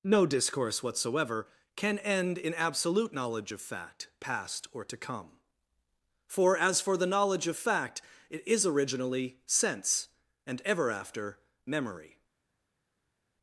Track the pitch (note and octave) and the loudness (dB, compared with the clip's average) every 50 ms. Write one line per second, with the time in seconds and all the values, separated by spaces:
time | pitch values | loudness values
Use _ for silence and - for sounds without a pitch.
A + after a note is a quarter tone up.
0 | - G3 G#3+ G#3 F#3+ D#3 C#3 B2+ - - - C#3+ B2 A2 G#2 - - A#2+ A2+ - | 4 6 6 6 6 4 4 2 2 0 0 -2 -2 -2 -2 -4 -4 -4 -4 -2
1 | - A#2+ A#2+ D#3 D#3 A2+ A#2 A2 G#2 - _ _ _ _ _ - - G#3 G#3 G3+ | -4 -2 0 -2 -2 -2 -4 -6 -6 -10 _ _ _ _ _ -2 -2 0 0 0
2 | - G#3 G3 F#3+ F3+ F3+ F3 F3+ - D#3+ E3 E3 E3 E3 C#3 - - E3+ F3 G#3+ | 0 0 0 0 0 0 -2 -2 -4 -4 -2 0 -2 0 0 0 0 2 2 2
3 | A#3 - - C3+ B2 A#2+ A2+ A2 G#2 - G#2+ F#2+ - - - F#2 E2+ - - _ | 0 0 -4 -4 -4 -2 -4 -4 -6 -6 -10 -10 -10 -10 -10 -10 -10 -12 -14 _
4 | - - _ _ - C3+ B2+ G#2+ F#2+ - - - - - - B2 G#2 - B2+ - | -18 -18 _ _ -6 -6 -4 -4 -4 -8 -10 -10 -10 -12 -12 -12 -10 -10 -12 -12
5 | - - B2+ G#2+ E2+ D#2+ - _ _ _ _ _ _ _ _ _ _ _ _ _ | -8 -8 -8 -8 -10 -14 -20 _ _ _ _ _ _ _ _ _ _ _ _ _
6 | _ _ _ _ _ _ - G3 F#3 F3+ F#3+ E3 E3+ F#3+ F#3 - - G3 F#3+ F3 | _ _ _ _ _ _ 2 4 6 6 6 6 4 4 2 2 2 2 2 2
7 | F3+ F3+ F#3+ G3+ G3+ G3+ F#3+ F3+ D3 E3+ D#3+ - - A#3 G#3 E3+ C3+ A#2+ - - | 2 2 4 4 4 4 2 0 0 -2 -4 -2 0 0 0 0 0 -4 -8 -14
8 | - - - - - _ D#3+ D#3+ - - A3+ A3 G3 F#3 D3 C#3+ C#3 C3+ C#3 B2+ | -16 -16 -20 -20 -16 _ -12 -10 0 2 2 4 4 4 4 4 2 2 0 -2
9 | B2+ B2+ B2+ C3 C3 B2+ - _ _ - - - - G3+ C3+ G2 - - - - | -2 -2 0 -2 -2 -4 -8 _ _ 0 2 2 2 2 -2 -2 -2 0 0 0
10 | - - _ _ _ _ _ _ _ C#3 B2+ B2 - - D#3 E3+ D3 A#2+ A2 G2 | -2 -8 _ _ _ _ _ _ _ -6 -6 -4 0 0 2 2 2 0 0 -2
11 | F#2+ - - A2+ G#2 G#2 G2 _ _ _ _ _ _ B2+ C#3+ D#3 C3 A2 F#2 E2 | -6 -8 -8 -8 -8 -8 -10 _ _ _ _ _ _ -4 -2 -2 -2 -4 -6 -10
12 | D#2 D#2+ - _ _ _ _ _ _ _ _ _ _ _ _ _ _ _ _ _ | -14 -18 -20 _ _ _ _ _ _ _ _ _ _ _ _ _ _ _ _ _
13 | _ _ _ _ _ _ _ _ | _ _ _ _ _ _ _ _